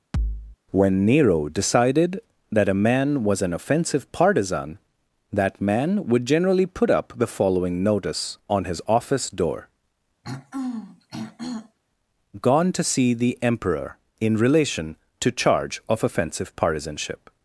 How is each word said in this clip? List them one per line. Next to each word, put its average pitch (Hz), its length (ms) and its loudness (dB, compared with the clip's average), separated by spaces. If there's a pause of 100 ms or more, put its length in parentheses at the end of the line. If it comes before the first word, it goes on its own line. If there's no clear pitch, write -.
(720)
When 95 320 4
Nero 101 440 4
decided 135 720 0 (300)
that 104 160 4
a 95 80 2
man 127 480 2
was 101 180 0
an 87 120 -2
offensive 147 580 -2
partisan, 92 640 0 (540)
that 98 280 0
man 131 480 0
would 123 180 2
generally 185 420 2
put - 240 -2
up 78 240 0
the 120 100 0
following 90 560 0
notice 98 560 -2 (100)
on 98 180 0
his 85 200 -6
office 120 460 0
door: 82 360 -4 (2750)
"Gone 165 340 2
to 180 100 -4
see 123 320 2
the 120 260 0
Emperor 90 560 -2 (220)
in 110 180 2
relation 120 580 0 (260)
to 123 100 2
charge 73 580 0
of 113 140 0
offensive 90 520 -4
partisanship. 78 760 -4 (120)